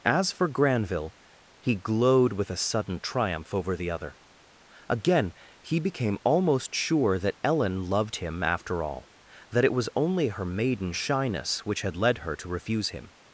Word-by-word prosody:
As 190 +3 +4
for 180 - +1
Granville, 125 - 0 0.4
he 125 - +1
glowed 125 +5 +4
with 100 0 -3
a 90 - -6
sudden 100 -2 +2
triumph 80 -1 -2
over 95 -1 -1
the 90 0 -4
other. 85 - -8 0.7
Again 130 - +2 0.3
he 165 - -1
became 125 - -2
almost 155 -5 +3
sure 135 -12 +2
that 100 +2 -2
Ellen 100 -12 +1
loved 105 +4 0
him 85 0 -6
after 85 +1 -1
all, 75 - -8 0.4
that 120 +3 +4
it - - +4
was 125 -3 0
only 160 -2 +2
her 100 -2 -6
maiden 95 +1 -1
shyness 130 +3 -1
which - - -2
had - - -3
led - - +2
her - - -5
to - - -11
refuse 105 +4 -2
him. - - -14
110 Hz, 165 wpm, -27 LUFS, 90-135 Hz, 0.7 s, As